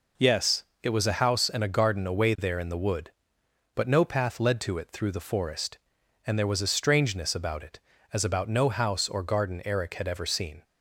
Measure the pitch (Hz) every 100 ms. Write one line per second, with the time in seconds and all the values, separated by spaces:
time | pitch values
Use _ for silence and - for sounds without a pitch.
0 | _ _ 127 107 - - _ _ 127 113
1 | 104 98 123 123 - 120 104 104 110 98
2 | 92 92 113 107 95 87 87 87 101 85
3 | 78 _ _ _ _ _ _ - 117 147
4 | 170 139 123 - 117 120 - 87 80 -
5 | 107 87 - 104 82 76 - - _ _
6 | _ _ - 107 101 98 98 - - 147
7 | 139 95 80 90 85 78 - - _ _
8 | _ 107 101 92 95 113 139 104 113 95
9 | - 101 90 104 101 87 101 101 87 -
10 | 92 87 85 - 87 73 _ _